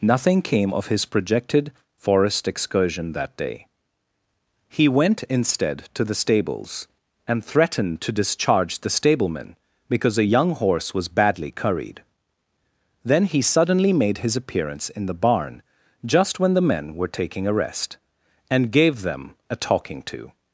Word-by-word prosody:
Nothing 130 - +3
came 100 - 0
of 100 - -3
his 105 -2 0
projected 120 +9 0 0.2
forest 100 0 +1
excursion 85 -4 -1
that - - -7
day. - - -7 1.0
He 155 - +3
went 150 +11 +3
instead 125 -2 -1
to - - -1
the 105 -1 -4
stables, 110 -2 -1 0.4
and 115 -3 -2
threatened 120 - +1
to - - -3
discharge 105 -3 0
the - - -4
stableman 95 - +1 0.3
because 120 -2 +1
a 105 -2 +3
young 130 +10 +4
horse 110 - -1
was 90 -2 -3
badly 85 -6 +1
curried. - - -4 1.0
Then 150 +10 +3
he 160 -8 0
suddenly 185 +7 +4
made 105 - +1
his 115 +2 -1
appearance 75 - -5
in 105 -1 -8
the 95 - -4
barn, - - 0 0.4
just 180 - +2
when 185 0 +3
the 185 - +3
men 80 - -1
were 90 +2 -3
taking 95 +3 -6
a 105 - 0
rest, 105 - -3 0.5
and 130 -3 +2
gave 150 -3 +4
them 70 -7 -7
a - - -3
talking - - -2
to. - - -11
110 Hz, 150 wpm, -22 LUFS, 95-145 Hz, 1.0 s, young